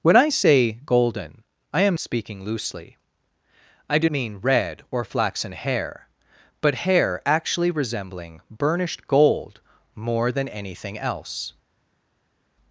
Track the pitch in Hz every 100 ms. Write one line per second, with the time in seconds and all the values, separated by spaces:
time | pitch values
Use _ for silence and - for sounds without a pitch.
0 | 160 214 294 - 175 139 120 113 143 123
1 | 120 110 80 - _ _ _ 151 202 170
2 | - 120 - 101 95 113 - 90 82 _
3 | _ _ _ _ _ _ _ _ _ 151
4 | 160 151 117 101 120 131 90 73 - 127
5 | 117 123 107 - 101 90 139 123 80 -
6 | _ _ _ _ _ _ 147 131 185 185
7 | 107 90 135 156 - - 175 160 120 110
8 | 95 90 85 80 _ 107 143 175 180 -
9 | - 135 151 87 78 - _ _ _ -
10 | 113 117 120 127 135 104 101 87 101 104
11 | 131 87 - - - _ _ _ _ _
12 | _ _ _ _ _ _ _